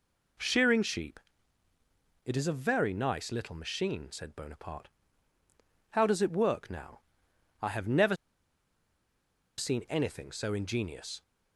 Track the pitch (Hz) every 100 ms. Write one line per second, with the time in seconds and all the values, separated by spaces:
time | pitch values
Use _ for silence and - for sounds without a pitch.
0 | _ _ _ _ - 240 254 233 208 -
1 | 78 - _ _ _ _ _ _ _ _
2 | _ _ - 127 151 143 143 254 120 95
3 | 131 85 - 117 - 82 80 - 196 107
4 | 69 - 80 78 76 76 - 76 - _
5 | _ _ _ _ _ _ _ _ _ 220
6 | 220 185 196 170 214 113 - 82 65 -
7 | _ _ _ _ _ _ 104 107 98 139
8 | 208 196 _ _ _ _ _ _ _ _
9 | _ _ _ _ _ - - 123 - 160
10 | 123 - 69 - 107 104 95 120 95 65
11 | - - _ _ _